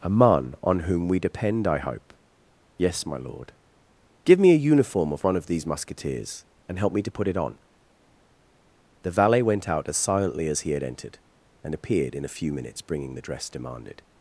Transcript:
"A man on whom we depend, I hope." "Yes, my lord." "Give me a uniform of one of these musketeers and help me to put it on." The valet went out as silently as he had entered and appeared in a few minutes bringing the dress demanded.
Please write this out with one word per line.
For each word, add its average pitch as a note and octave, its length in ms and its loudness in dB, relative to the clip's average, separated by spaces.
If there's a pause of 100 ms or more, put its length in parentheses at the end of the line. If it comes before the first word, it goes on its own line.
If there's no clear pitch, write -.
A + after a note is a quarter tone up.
"A - 60 -2
man F#2 540 4
on F#2 180 2
whom F2 260 0
we F#2 120 0
depend, G#2 480 -4
I D2+ 100 0
hope." C#2 360 -8 (640)
"Yes, F2 300 -2
my C#2+ 120 -8
lord." - 360 -12 (720)
"Give F3+ 140 8
me F#3+ 120 10
a D3+ 120 6
uniform B2 500 4
of D2 140 -2
one F#2+ 100 4
of E2 120 -2
these D#2+ 200 -2
musketeers - 800 -8 (240)
and F2+ 100 -8
help G2+ 140 0
me G2+ 100 0
to G#2 80 -6
put G2+ 160 -4
it F#2 80 -2
on." C#2+ 240 -6 (1400)
The F#2 80 -4
valet G#2+ 320 4
went G#2 240 0
out D#2+ 220 -2
as D#2 80 -4
silently F#2+ 500 0
as D2+ 140 -2
he D#2+ 100 -4
had C#2+ 120 -2
entered - 360 -10 (460)
and D2+ 100 -6
appeared C#2+ 400 -2
in C#2 80 -8
a C#2 140 -12
few D2+ 160 -4
minutes B1 280 -10
bringing C#2 360 -8
the B1+ 80 -14
dress - 260 -10
demanded. A#1+ 540 -14 (180)